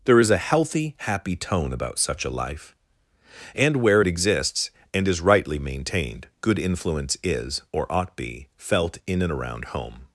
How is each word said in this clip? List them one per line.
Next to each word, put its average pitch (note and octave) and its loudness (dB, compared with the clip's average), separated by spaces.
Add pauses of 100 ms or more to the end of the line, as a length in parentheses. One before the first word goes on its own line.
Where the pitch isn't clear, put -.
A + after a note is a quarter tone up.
There A#2+ 8
is A2+ 6
a F#2+ 6
healthy, D#3 -2
happy G2 -4
tone D#2+ -2
about B1 -6
such - -4
a C2+ -4
life, B1+ -8 (800)
and C#3+ 2
where G#2+ 8
it G2+ 6
exists F2 0 (240)
and F#2+ 2
is E2+ 0
rightly F2 4
maintained, C2+ -6 (140)
good G#2 2
influence D#2+ -2
is, C2+ -4 (100)
or - -4
ought F2+ -2
be, A#1+ -12 (100)
felt F2 -2
in F#2 -2
and E2+ -2
around B1 -8
home. A#1+ -10 (100)